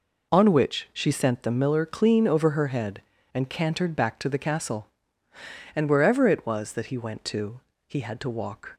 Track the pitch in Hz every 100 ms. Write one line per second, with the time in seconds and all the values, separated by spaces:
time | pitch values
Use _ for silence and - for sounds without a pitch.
0 | _ _ _ 170 214 151 104 - - -
1 | 156 139 135 123 117 120 139 156 160 -
2 | 220 226 220 156 156 147 143 123 107 98
3 | _ _ _ 131 131 - 160 156 180 151
4 | 113 - 143 135 151 151 - 110 - _
5 | _ _ _ - - - - - 151 143
6 | 160 254 247 156 - 107 107 - 110 123
7 | 113 107 - 107 104 123 _ _ _ 147
8 | 110 - 139 113 104 101 -